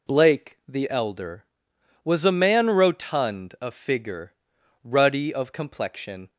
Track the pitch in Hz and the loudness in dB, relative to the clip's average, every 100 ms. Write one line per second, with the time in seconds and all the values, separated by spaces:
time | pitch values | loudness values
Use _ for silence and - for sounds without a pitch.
0 | - 139 160 135 - _ - 135 135 131 | 0 6 6 4 -4 _ -10 -6 -4 -2
1 | 107 95 90 92 _ _ _ _ _ _ | -4 -6 -12 -12 _ _ _ _ _ _
2 | 160 170 185 180 185 226 226 196 185 - | -2 0 2 2 2 4 2 4 4 2
3 | - 151 120 101 92 - 123 - - 127 | -4 -2 -2 -4 -12 -12 -12 -10 -4 -4
4 | 110 87 87 _ _ _ _ _ 117 135 | -4 -12 -12 _ _ _ _ _ -2 2
5 | 139 139 147 135 131 - 151 - 101 - | 2 2 -6 -6 -8 -8 -12 -8 -8 -8
6 | - 95 92 | -14 -14 -16